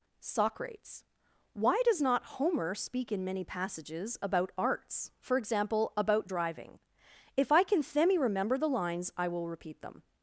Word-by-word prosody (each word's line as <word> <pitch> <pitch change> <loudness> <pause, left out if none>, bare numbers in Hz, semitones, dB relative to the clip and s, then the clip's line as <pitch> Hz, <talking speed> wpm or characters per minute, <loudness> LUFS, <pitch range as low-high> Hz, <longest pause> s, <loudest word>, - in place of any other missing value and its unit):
SOCRATES: 485 -4 -3 0.5
Why, 235 - +3
does 445 -10 +4
not 250 -3 +3
Homer 275 - -1
speak 250 +3 -4
in 190 -3 -2
many 185 0 -3
passages 180 - -5
about 185 -2 +1
arts? 185 - -2
For 255 - +1
example, 220 -2 0
about 210 0 +2
driving; 170 -3 -5 0.6
if 275 +1 +2
I 335 +5 +8
can 385 -6 +3
themi 330 +7 +3
remember 225 - +1
the 310 +2 +1
lines 175 -8 -1
I 180 0 0
will 175 -1 -3
repeat 160 -2 -11
them. - - -14
215 Hz, 155 wpm, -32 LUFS, 180-275 Hz, 0.6 s, I